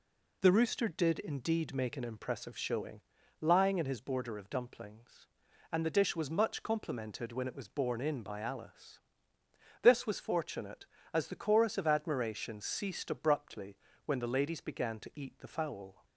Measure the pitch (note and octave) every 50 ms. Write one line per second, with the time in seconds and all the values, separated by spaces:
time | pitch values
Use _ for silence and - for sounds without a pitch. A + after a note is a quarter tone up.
0 | _ _ _ _ _ _ _ _ - F#3 F3+ G#3+ A#3+ - - - B3 G#3 D#3 -
1 | E3+ E3 D#3+ - - E3+ C#3+ C3+ - E3 E3 E3 D#3+ B2+ - C3 C3 A#2+ - C3+
2 | A#2+ A#2+ A2 G#2+ - - A#2+ A2+ - A#2+ A2+ - - - B2 A2 G2+ - - A2
3 | _ _ _ _ _ _ _ _ D#3 D#3 E3+ F#3 F#3+ G3 G3 F#3 D3+ C3 C3+ A2+
4 | _ - C3 B2+ A#2 A#2+ A2 G#2 F#2+ - - B2+ B2 A#2+ - - G#2+ G#2 G#2+ A2
5 | A#2+ _ - - - _ _ _ _ _ _ _ - - - E3 D#3+ D#3+ D3+ G3+
6 | G3 - - E3+ D#3 C3 D#3+ F3 A3 A3 - - _ - A3+ G#3+ - - C#3 A2+
7 | A2 A2 G2+ - B2+ A#2 B2 B2 B2+ B2+ B2 C#3 A2+ - _ D3+ C3 B2 A#2+ A2+
8 | C3 D#3 D3+ B2+ G#2 - G#2 G#2 G#2+ A#2+ C3+ B2 F#2+ G2 _ - - - - -
9 | _ _ _ _ _ _ _ _ _ _ _ _ - - - - - A#3 B3 -
10 | - A#3 G3 - - - F3+ E3+ D#3 - - - G#2 G2 G#2 _ - _ _ -
11 | - - - E3 D3+ - F#3 - - G#3+ G#3 A3 A3+ G#3+ - - D#3 D#3 D3+ D3+
12 | - E3+ D3 B2+ A#2+ A2+ G#2+ - - - A2 G#2 - - - - - G3 F3+ -
13 | - - - - - D#3 D3 - _ - - G#2 G2 G2+ G2 _ _ _ _ _
14 | _ - C#3+ B2+ A#2+ A#2 B2 C3+ C#3+ D3 E3 - _ D#3+ C#3 - C3 A2+ A2+ A2
15 | - - _ D3+ C#3 B2+ _ _ - - - - D#3+ D3+ A#2 G2 G2 F#2+ - -
16 | _ _ _